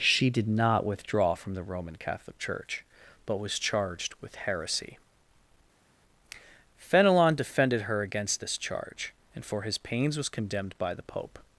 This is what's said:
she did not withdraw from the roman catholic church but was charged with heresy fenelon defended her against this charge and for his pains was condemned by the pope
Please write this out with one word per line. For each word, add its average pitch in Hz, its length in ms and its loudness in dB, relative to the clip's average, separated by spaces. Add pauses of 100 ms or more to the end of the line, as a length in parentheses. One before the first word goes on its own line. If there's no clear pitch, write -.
she - 280 4
did 113 160 0
not 113 360 4
withdraw 98 520 2
from 95 180 -10
the 92 80 -6
roman 87 340 -8
catholic - 440 -8
church - 440 -8 (440)
but 104 120 -2
was 104 200 -4
charged 95 600 -2
with - 140 -14
heresy - 640 -4 (1800)
fenelon 175 600 6
defended 123 460 2
her 104 180 -2
against 104 400 -4
this - 160 -6
charge - 560 -8 (200)
and - 120 -10
for 107 160 -4
his 104 160 -4
pains 139 400 -2
was 143 100 -4
condemned 101 500 -4
by 90 160 -2
the - 100 -10
pope - 360 -10 (200)